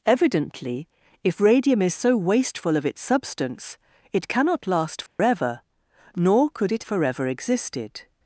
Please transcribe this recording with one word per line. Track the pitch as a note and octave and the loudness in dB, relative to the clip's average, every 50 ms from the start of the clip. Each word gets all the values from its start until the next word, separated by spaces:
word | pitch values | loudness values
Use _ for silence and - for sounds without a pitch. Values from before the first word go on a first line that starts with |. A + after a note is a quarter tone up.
| _ | _
Evidently | - A#3+ B3+ F4 C#4+ - D#3+ C#3+ - - - - B2+ B2 B2+ E3 _ _ _ _ _ _ _ _ | 2 4 4 4 2 2 0 -2 -2 -8 -10 -8 -6 -6 -6 -8 _ _ _ _ _ _ _ _
if | F#3 F3 - | -2 0 4
radium | G3+ G#3 A#3 C4+ B3 C#4 C4 G#3+ | 4 6 6 6 4 4 2 4
is | F#3 F3+ | 2 0
so | - - - B3 B3+ | 0 0 0 2 2
wasteful | A3 F3 E3+ G3+ B3 B3+ - - - - F3 D#3 | 2 2 2 2 2 0 -2 -6 -6 -2 0 0
of | D3+ C3+ | 0 0
its | C#3+ - - | -2 -4 -4
substance | - - B3 C4+ - - - - C#3 B2 B2 - - - - _ _ _ _ _ _ _ - | -2 0 0 0 0 -6 -6 -4 -4 -6 -4 -8 -10 -12 -12 _ _ _ _ _ _ _ -4
it | G#3 - | -4 -4
cannot | - - B3 C#4 E4+ F4 - - | -2 -2 0 0 0 0 -2 -2
last | F#3+ F#3 E3 D#3+ E3 - - | -2 0 0 0 -2 -6 -12
forever | - - _ - F#3+ A#3+ B3 F3 - A#2+ A#2 A#2+ _ _ _ _ _ _ _ _ _ - _ | -14 -12 _ 0 2 2 2 0 -2 -6 -6 -8 _ _ _ _ _ _ _ _ _ -12 _
nor | F3+ F3 F#3 G3 A#3+ D4 D4 | 0 2 4 4 4 2 2
could | _ - G#3+ F3+ | _ -4 -2 -2
it | A3 A3 | -2 -4
forever | - - G#3+ F#3 D#3 C3 B2+ - C3+ B2+ | -4 -4 -2 0 0 -2 -2 -2 -4 -4
existed. | C3 B2 - - B3+ A#3+ - - - C3 A2 G#2+ _ - - _ _ _ _ | -4 -4 -2 -2 -2 -2 -2 -8 -8 -10 -10 -10 _ -20 -20 _ _ _ _